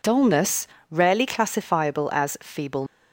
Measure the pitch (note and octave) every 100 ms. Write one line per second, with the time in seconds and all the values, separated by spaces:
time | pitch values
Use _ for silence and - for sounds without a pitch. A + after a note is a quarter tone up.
0 | - B3 C4 D3+ G3 - - - _ D#3+
1 | F3+ G3 B3 - A3 A3+ - E3 D3+ C#3+
2 | D3 D3 C#3+ - - - C#3 C3+ C3+ _
3 | _